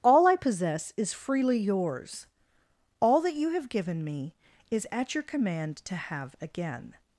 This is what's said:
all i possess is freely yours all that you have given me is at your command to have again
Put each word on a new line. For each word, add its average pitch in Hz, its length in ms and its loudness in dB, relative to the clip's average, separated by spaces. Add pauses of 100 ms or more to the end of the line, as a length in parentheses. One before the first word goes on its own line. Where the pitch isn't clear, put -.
all 285 220 8
i 370 100 8
possess 180 600 -2
is 214 160 -2
freely 254 460 0
yours 185 680 -2 (760)
all 247 200 6
that 339 120 0
you 302 180 0
have 320 160 -2
given 170 360 -4
me 147 300 -6 (360)
is 220 220 -2
at 247 220 -4
your 302 100 -4
command 165 540 -2
to - 180 -10
have 143 440 -8
again 160 540 -8 (240)